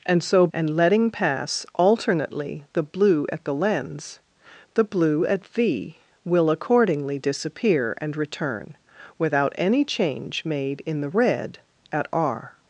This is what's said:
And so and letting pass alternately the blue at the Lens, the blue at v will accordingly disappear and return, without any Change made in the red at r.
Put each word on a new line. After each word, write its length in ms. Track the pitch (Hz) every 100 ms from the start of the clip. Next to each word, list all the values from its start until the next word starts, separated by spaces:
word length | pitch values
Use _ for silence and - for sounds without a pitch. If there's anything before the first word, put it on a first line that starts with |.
And 180 | - 180
so 240 | - 190 175
and 220 | 170 160
letting 360 | 156 170 214 226
pass 540 | - 170 135 135 - -
alternately 880 | - 185 226 - 170 139 143 143 151 143
the 100 | -
blue 440 | 151 185 208 156 143
at 140 | 160
the 80 | -
Lens, 680 | 143 202 175 - 147 - - _ _ - - _
the 80 | -
blue 420 | 214 196 160 151
at 200 | 180 190
v 540 | - - 233 123 82 - _ _
will 260 | 175 175 160
accordingly 720 | 165 - 240 214 147 139 143
disappear 760 | 139 139 156 - 233 156 113 -
and 160 | 151
return, 600 | 151 147 - 147 110 - - _ - - _
without 360 | 160 143 143 -
any 260 | 175 262
Change 600 | 285 - 170 127 135 -
made 380 | 165 143 135 139
in 160 | - 151
the 80 | 143
red 520 | 185 247 123 - - _ _ _
at 160 | 156 -
r. 440 | 165 151 120 - _